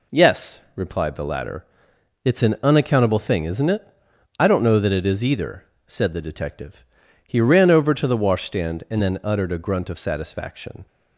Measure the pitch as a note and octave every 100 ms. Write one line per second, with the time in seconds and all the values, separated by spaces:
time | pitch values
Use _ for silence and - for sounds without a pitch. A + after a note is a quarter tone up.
0 | _ C#3 E3+ - - - _ - F2+ -
1 | D#2 D2 D2 C#2 A#1+ A1+ _ _ _ _
2 | _ _ C3 - A2+ - C#3 D3+ C#3+ C#3
3 | A#2 A2 - G2+ D#2 G2+ D3+ G#3 _ _
4 | _ _ _ - F3 G3 A#2 G#2+ G2+ F#2+
5 | F#2+ G2 B2 B2+ C2+ - _ _ _ -
6 | G2 E2 D#2 - D2+ - D2 _ _ _
7 | _ _ _ A#2+ A#2 F3+ F#3 E3 D3 C#3
8 | C3 A#2+ G2+ F#2 - G2 E2 E2 - A2
9 | G2 F#2+ G#2 G#2 F#2 F2 E2+ F#2 F2+ E2
10 | - D2+ D#2 - D#2+ - - - - _
11 | _